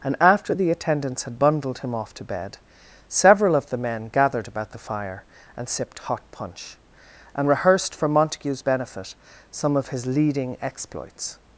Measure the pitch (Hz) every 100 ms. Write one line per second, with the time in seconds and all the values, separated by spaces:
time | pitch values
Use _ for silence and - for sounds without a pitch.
0 | 135 - 175 202 - 190 175 170 - 151
1 | 139 127 - 120 143 151 135 127 127 117
2 | 107 - 98 95 98 - _ - - -
3 | _ - 185 202 202 151 - 120 123 113
4 | 110 139 139 127 107 107 107 113 - 104
5 | 101 95 - - - - 123 - 123 -
6 | - 117 - - 98 90 - - _ -
7 | - - - - 143 139 185 185 - -
8 | 151 151 156 - 143 135 - 131 127 -
9 | 95 - - - - - 147 143 127 131
10 | 123 135 151 139 127 123 131 - - 76
11 | 64 - - - _